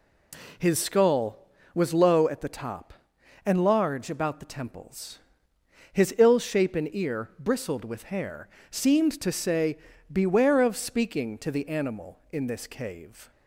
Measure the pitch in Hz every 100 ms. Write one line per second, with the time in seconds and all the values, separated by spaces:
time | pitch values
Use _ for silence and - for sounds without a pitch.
0 | _ _ _ - - - 180 156 - 196
1 | 190 139 110 - _ _ _ 170 170 165
2 | 180 165 156 143 147 - 131 90 - -
3 | _ _ _ - 208 185 185 220 175 135
4 | 117 147 156 147 - 139 120 90 - -
5 | - - _ _ _ _ _ _ - -
6 | 180 - 226 240 - 202 190 170 151 202
7 | 165 110 113 - 147 254 - 131 113 113
8 | - 196 117 76 - - - - 262 302
9 | 320 - 185 - - 165 160 151 - -
10 | _ 151 190 196 269 277 247 196 - 233
11 | 233 156 117 107 160 143 143 156 139 107
12 | 92 - _ 160 127 113 - - 117 85
13 | 78 - - _